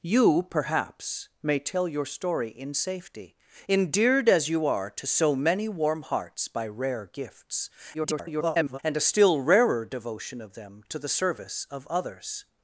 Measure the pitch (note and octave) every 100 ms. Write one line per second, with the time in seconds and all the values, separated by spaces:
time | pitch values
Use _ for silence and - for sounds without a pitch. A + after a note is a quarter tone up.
0 | E3 A#3 A3 D#3 F3+ D#3+ C#3+ D3+ G2+ -
1 | - - - _ D3+ C#3+ - F#3 F3+ D3
2 | C#3 - F#3 D#3+ A2+ A2+ C#3 C#3+ - F#3
3 | - A2 F2+ _ _ - - G3 F3+ E3
4 | A#3 C4+ A3+ F3+ D#3 D#3+ D3+ G#2+ G2+ -
5 | - - D#3 C3+ D3+ F#3+ A3 F#3 D3+ D#3+
6 | C#3+ A#2+ F2 - - A#2 A2+ G#2+ C3 A#2+
7 | G2 - B2 - _ - - - - D#3
8 | D3+ D#3 - D3+ E3 E3 C#3+ C3 D#3+ D3
9 | - G#3+ G3+ D3+ C3 G3+ A#3+ A#2+ A2 B2+
10 | A#2 A2 - B2 G#2+ A2 G2+ G2+ - D3
11 | C3+ - F#3 C3 G2 - - C#3 C3+ F3
12 | C#3 F#2 - - - _